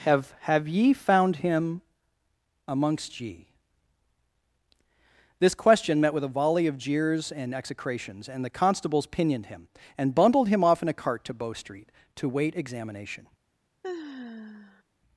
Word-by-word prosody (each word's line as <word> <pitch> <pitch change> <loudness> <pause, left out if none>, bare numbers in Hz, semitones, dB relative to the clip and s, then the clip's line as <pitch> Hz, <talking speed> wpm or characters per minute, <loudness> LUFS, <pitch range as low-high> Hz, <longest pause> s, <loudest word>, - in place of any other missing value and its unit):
Have 140 -2 +2
have 155 -1 +1
ye 215 - +4
found 185 - +3
him 165 +2 -1 0.9
amongst 150 +1 -3
ye?" 100 -9 -13 1.9
This 185 0 +5
question 215 -9 +4
met 150 0 +2
with 150 -2 -2
a 135 -2 -6
volley 160 +4 +2
of 145 -4 -2
jeers 155 +4 -2
and 130 -5 -8
execrations 125 -5 -8
and 130 0 -8
the 125 0 -8
constables 180 -6 +1
pinioned 150 - -2
him, 90 -5 -18 0.3
and 135 -1 -1
bundled 240 +7 +5
him 205 -3 +3
off 170 -1 +5
in 170 - -2
a 155 - -1
cart 120 -5 -5
to 130 - -8
Bow 115 -1 -8
Street, 100 0 -15 0.2
to 145 - -4
wait 150 +5 -2
examination. 110 - -10
150 Hz, 140 wpm, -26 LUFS, 130-170 Hz, 1.9 s, This